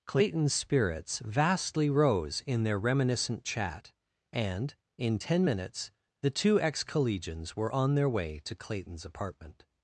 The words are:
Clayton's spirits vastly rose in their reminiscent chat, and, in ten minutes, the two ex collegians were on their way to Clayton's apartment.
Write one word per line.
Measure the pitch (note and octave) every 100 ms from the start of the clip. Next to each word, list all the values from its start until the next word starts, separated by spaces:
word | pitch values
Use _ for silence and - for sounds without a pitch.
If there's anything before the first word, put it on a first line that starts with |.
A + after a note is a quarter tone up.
Clayton's | - G3+ G#3 D#3+ D3
spirits | - - C#3 G2 D#2+ - -
vastly | A2+ A2 D#3 F#3+ - D#3+ D3
rose | C#3 D3 G2 D2+ -
in | - A#2
their | A2 G#2
reminiscent | A2+ C3+ B2+ A#2+ - -
chat, | - - F#2+ E2 - _ _ _ _
and, | A#2+ G#2 F#2 C#3 - _ -
in | A#2+ A2
ten | - F3
minutes, | F3+ G2+ F#2 - - _ _ _
the | C#3
two | - G#3 G#3
ex | D#3 C3+
collegians | - D#3+ B2+ G2 E2+ E2 D#2+ -
were | A2
on | C3 C3+
their | C#3+ C#3+
way | A2 E2 D2+
to | -
Clayton's | - - G#2 F2 E2+
apartment. | E2+ - G2+ - D#2+ - - _